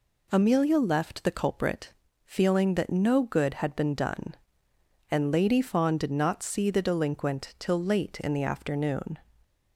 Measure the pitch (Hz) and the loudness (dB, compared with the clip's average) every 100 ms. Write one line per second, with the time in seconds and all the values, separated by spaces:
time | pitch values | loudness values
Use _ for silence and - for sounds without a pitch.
0 | _ _ _ 196 208 262 285 320 220 151 | _ _ _ 2 4 4 4 2 4 0
1 | 165 - - - 143 - - - - _ | 0 -4 -4 -2 -4 0 -4 -4 -12 _
2 | _ _ _ - 190 190 190 180 - 180 | _ _ _ 2 4 4 2 0 0 0
3 | 208 262 240 165 139 - 151 - 151 143 | 2 2 2 0 0 -2 -6 -2 -2 0
4 | 139 - - - _ _ _ _ _ _ | -4 -4 -10 -14 _ _ _ _ _ _
5 | _ 151 143 156 202 254 254 175 165 156 | _ 0 2 2 2 2 2 0 0 0
6 | 143 143 151 - - - 202 196 185 170 | -2 0 0 -2 -8 -2 0 0 0 0
7 | 151 147 143 135 - - - 175 175 208 | -2 -2 -4 -4 -10 -10 -2 -2 0 -2
8 | - - - 143 135 139 - 143 151 131 | -2 -6 -4 -2 -2 -4 -6 -4 -2 -4
9 | - 160 _ _ _ _ _ | -6 -12 _ _ _ _ _